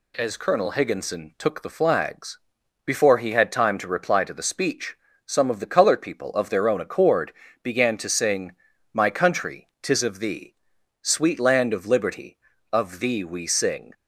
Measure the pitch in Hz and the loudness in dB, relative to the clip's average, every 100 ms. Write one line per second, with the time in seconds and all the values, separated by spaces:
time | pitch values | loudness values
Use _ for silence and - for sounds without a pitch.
0 | _ - 117 - - 139 92 - 123 98 | _ -6 -6 -4 -2 -2 -2 -2 -2 -2
1 | - 87 78 _ - - - - 160 120 | -6 -10 -14 _ -4 -4 -16 -2 0 2
2 | 78 - - - _ _ _ _ - 131 | -2 -8 -18 -18 _ _ _ _ -8 4
3 | 147 120 117 117 104 - 113 98 95 90 | 6 6 4 2 2 4 2 2 -4 -6
4 | - 101 87 78 - - 185 - - - | 2 0 0 -6 -8 -4 -4 -4 -12 -14
5 | _ _ - - 131 107 104 175 202 131 | _ _ -4 0 0 -2 2 4 6 4
6 | - - 69 104 101 101 110 98 87 - | -4 -12 -6 -4 0 0 0 -2 -4 2
7 | 185 98 78 _ - _ 123 117 120 107 | 4 2 -2 _ -20 _ -6 0 0 0
8 | 104 - 110 98 92 _ _ _ _ 107 | -4 -2 0 -2 -6 _ _ _ _ 0
9 | 104 - 180 - 82 65 _ _ - 135 | 0 4 2 2 -8 -12 _ _ -2 -2
10 | 120 95 107 82 - _ _ _ _ _ | -2 -4 -6 -6 -12 _ _ _ _ _
11 | - - 160 135 123 131 123 104 98 123 | -4 0 0 2 2 2 0 -4 0 0
12 | 95 - - _ _ _ _ 110 98 90 | 0 -6 -18 _ _ _ _ -2 -2 -6
13 | 127 117 85 87 82 - 104 71 55 - | -4 -4 -6 -8 -4 -2 -2 -4 -12 -20